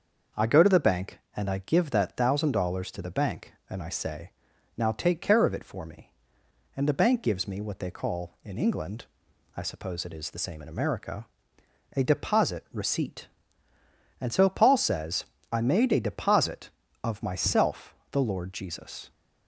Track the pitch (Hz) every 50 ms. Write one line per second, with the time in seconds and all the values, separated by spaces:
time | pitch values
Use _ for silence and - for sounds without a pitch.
0 | _ _ _ _ _ _ _ - 110 113 147 156 175 196 190 170 - 107 92 90
1 | 92 - - _ _ _ _ - 104 98 95 95 - - 151 175 170 147 - 107
2 | 92 - _ - 123 123 139 143 165 147 117 104 90 87 90 92 92 - - -
3 | 87 90 92 135 147 127 87 - - - _ _ _ _ 104 95 82 82 - -
4 | - 85 76 78 82 - _ _ _ _ _ _ _ _ _ - 117 110 110 -
5 | - 175 180 160 - - 208 233 202 117 92 - - - - 98 87 82 - -
6 | - _ _ _ _ _ _ _ _ _ _ _ _ _ _ 135 139 143 143 -
7 | 190 240 262 233 - 117 101 92 - - 95 98 107 107 95 _ - 90 - -
8 | - 117 90 87 87 - _ _ _ 107 92 110 170 233 170 95 78 85 104 120
9 | - _ _ _ _ _ _ _ _ _ _ - 90 - - _ - 95 90 87
10 | - 87 82 80 76 - - - - - 80 78 76 78 80 98 135 160 123 -
11 | - - 85 101 117 _ _ _ _ _ _ _ _ _ _ _ _ _ - 139
12 | 131 135 147 - - - 208 208 175 110 90 82 _ _ - 110 98 - - -
13 | 147 - _ - - _ _ _ _ _ _ _ _ _ _ _ _ _ _ _
14 | _ _ _ _ 127 123 - - 190 185 - - 220 254 277 233 - - 98 80
15 | 78 80 82 - - _ _ _ _ _ - 117 113 123 151 208 254 233 - 98
16 | 101 107 - - - 196 214 175 - - 69 _ - - _ _ _ _ _ _
17 | - 117 107 - - 95 92 - - - - - - 78 - - - - _ _
18 | _ _ - 139 131 110 98 92 87 92 - - 98 87 - - - - - -
19 | - - _ _ _ _ _ _ _